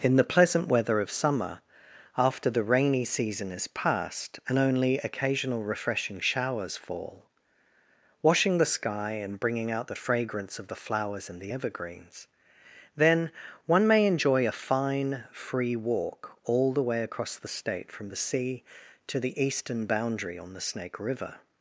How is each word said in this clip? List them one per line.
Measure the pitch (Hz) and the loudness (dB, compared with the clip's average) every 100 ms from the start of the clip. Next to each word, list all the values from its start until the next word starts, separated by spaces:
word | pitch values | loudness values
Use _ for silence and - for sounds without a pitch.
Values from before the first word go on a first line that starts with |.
In | 127 | 6
the | 131 | 6
pleasant | 127 180 180 165 165 | 6 6 6 4 2
weather | 123 113 107 | 2 4 0
of | 98 | 0
summer, | - 151 139 90 85 _ - - - - - | 0 0 0 -4 -8 _ -20 -20 -20 -10 2
after | 127 - 131 | 2 4 0
the | 117 | 0
rainy | 107 123 143 131 | 4 4 4 0
season | 120 - 110 101 98 | -2 -2 -2 -4 -6
is | 90 - | -6 -8
past | - 170 110 82 - - - - | -2 0 0 -2 -8 -12 -12 -2
and | 131 | 2
only | 135 131 131 131 | 2 2 2 0
occasional | 110 - 135 135 131 120 | -4 -4 -2 -2 -4 -4
refreshing | 104 110 - 107 - 98 | -4 -4 -4 -4 -4 -4
showers | - 131 127 120 90 | -2 -2 -2 -4 -6
fall, | - - 87 85 - _ _ _ _ _ _ _ _ _ _ | -10 -8 -8 -8 -14 _ _ _ _ _ _ _ _ _ _
washing | 156 170 196 175 | 4 6 4 4
the | |
sky | 156 - 113 104 104 | 4 2 -2 -2 -4
and | 110 101 101 | -4 -6 -2
bringing | 117 117 113 | -2 0 -2
out | 113 | -4
the | 123 110 | -4 -8
fragrance | - 120 113 104 98 - | 0 0 0 -6 -8 -12
of | 98 | -10
the | |
flowers | - - 107 104 101 - | -12 -4 -2 -2 -6 -8
and | 90 | -10
the | 98 | -6
evergreens, | 127 127 - 87 87 87 - - _ _ _ - - - | -4 -4 -6 -10 -10 -18 -20 -20 _ _ _ -20 -20 -18
then | - 156 165 165 - - - - | 4 6 6 2 -8 -18 -12 2
one | 175 220 | 6 6
may | 220 208 | 6 6
enjoy | 170 143 131 117 | 4 4 4 2
a | |
fine, | - - 135 135 139 139 135 110 | -2 0 0 2 0 -2 -4 -10
free | - - 131 120 | -16 -6 -2 0
walk | 117 110 110 85 - - - | -2 0 0 -2 -6 -20 -8
all | - 123 135 | 0 2 4
the | 131 | 2
way | 123 117 | 0 0
across | 113 - 107 | -2 -4 -6
the | - - | -8 -10
State | - - 92 - | -6 -4 -4 -8
from | - 104 | -12 -10
the | |
sea | 98 - 135 127 127 _ - - - - | -8 -2 -2 -2 -6 _ -20 -20 -20 -6
to | 135 | -2
the | 127 120 | -2 0
eastern | 135 - - 117 107 | -2 -2 -4 -4 0
boundary | 110 117 110 98 87 | 0 0 -2 -6 -8
on | 90 | -12
the | 92 | -8
Snake | - 110 87 - | -8 -8 -10 -6
River. | 107 131 80 - _ _ | -6 -4 -8 -10 _ _